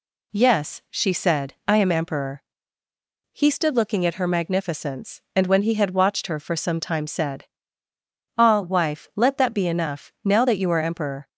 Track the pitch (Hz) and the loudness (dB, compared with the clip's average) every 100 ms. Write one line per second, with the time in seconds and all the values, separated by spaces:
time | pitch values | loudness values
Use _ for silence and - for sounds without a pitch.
0 | _ _ _ 202 247 156 151 - _ - | _ _ _ 2 4 4 -2 -12 _ -4
1 | 196 185 190 151 139 _ - 214 190 165 | -2 0 0 0 -4 _ 0 2 2 0
2 | 165 151 135 139 _ _ _ _ _ _ | -2 -4 -4 -8 _ _ _ _ _ _
3 | _ _ _ - 294 - 311 247 214 190 | _ _ _ 0 0 2 0 0 0 0
4 | 175 180 180 175 170 190 185 160 151 135 | 0 0 -2 0 0 -2 -2 -6 -6 -8
5 | - - _ - 185 196 208 214 196 185 | -12 -20 _ -2 2 2 2 0 0 2
6 | 190 - - 156 - 165 - 165 - 160 | 0 0 -6 -6 -4 -4 -2 -4 -2 -4
7 | 151 - 151 139 - _ _ _ _ _ | -4 -4 -4 -6 -14 _ _ _ _ _
8 | _ _ _ - 233 208 175 185 160 147 | _ _ _ 2 4 4 0 0 0 -4
9 | - - 247 269 262 214 175 170 160 143 | -10 0 0 2 0 0 0 0 -2 -6
10 | - _ 196 202 254 208 185 165 160 165 | -12 _ 0 2 2 2 0 0 -2 -4
11 | 147 139 - | -6 -6 -12